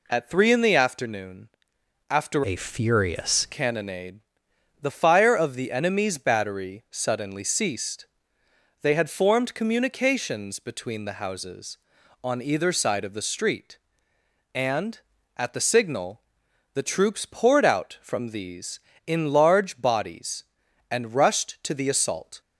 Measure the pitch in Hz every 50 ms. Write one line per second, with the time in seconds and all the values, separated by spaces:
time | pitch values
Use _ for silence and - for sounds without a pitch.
0 | _ _ 120 120 - - - 180 208 226 240 240 233 220 180 143 127 127 - -
1 | 127 113 107 98 95 92 92 98 107 _ _ _ _ _ _ _ _ _ _ _
2 | _ _ 139 151 - - - 151 135 101 92 - - - - - 113 113 117 107
3 | 98 87 - - - - - - - - - - 139 123 120 110 104 98 92 90
4 | 90 90 92 107 _ _ _ _ _ _ _ _ _ _ _ _ 143 139 - -
5 | - 165 170 190 214 240 247 - 165 147 127 127 131 - - 127 160 185 190 202
6 | 208 214 170 139 _ 135 117 110 104 104 98 98 95 92 95 110 _ _ - -
7 | - - 110 104 107 98 98 98 104 - - - 220 180 120 - - - - -
8 | - _ _ _ _ _ _ _ _ _ _ _ _ _ _ _ - 147 147 160
9 | 165 - - - 190 196 220 240 254 233 - - 233 220 226 240 247 262 - -
10 | 247 269 277 233 - - 131 107 101 98 98 - _ 120 113 - - 127 113 107
11 | 104 101 101 - 104 95 95 90 - 92 90 98 - - - _ _ _ _ _
12 | _ _ _ _ - 127 123 123 120 143 147 156 170 180 170 - - 117 104 101
13 | 101 98 98 107 - - - - 214 214 135 95 _ _ - _ _ _ _ _
14 | _ _ _ _ _ _ _ _ _ _ _ 131 131 131 135 151 196 226 220 -
15 | _ _ _ _ _ _ _ - 123 - - 131 - - - 233 226 170 139 101
16 | 90 90 107 _ _ _ _ _ _ _ _ _ _ _ _ 139 135 - - -
17 | 196 220 202 - - _ - - - 240 277 294 233 156 110 92 78 _ - -
18 | _ - - - 120 113 110 107 92 90 87 87 - - - - _ _ _ _
19 | _ - 165 165 160 147 139 147 151 165 185 202 202 185 - - 117 123 117 107
20 | 95 87 85 - - - - - _ _ _ _ _ _ _ _ _ _ 120 123
21 | 120 110 113 131 151 208 214 - - - - _ - - 160 131 139 135 139 -
22 | - - 90 80 - _ - - _ _ _